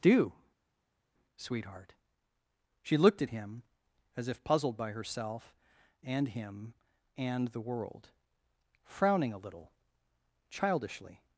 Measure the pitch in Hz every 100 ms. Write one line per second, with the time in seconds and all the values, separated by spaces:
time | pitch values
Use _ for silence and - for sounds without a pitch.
0 | 180 254 107 - _ _ _ _ _ _
1 | _ _ _ - - 120 98 95 92 -
2 | _ _ _ _ _ _ _ _ - 151
3 | 190 208 135 113 104 113 - _ _ _
4 | _ - 120 120 - 156 139 110 110 104
5 | 104 - 110 117 - _ _ _ _ _
6 | 131 131 139 107 104 101 113 - _ _
7 | _ - 127 127 123 117 110 120 101 -
8 | - _ _ _ _ _ _ _ - -
9 | 196 196 131 101 98 85 82 _ _ _
10 | _ _ _ _ _ - 196 175 110 -
11 | 92 90 _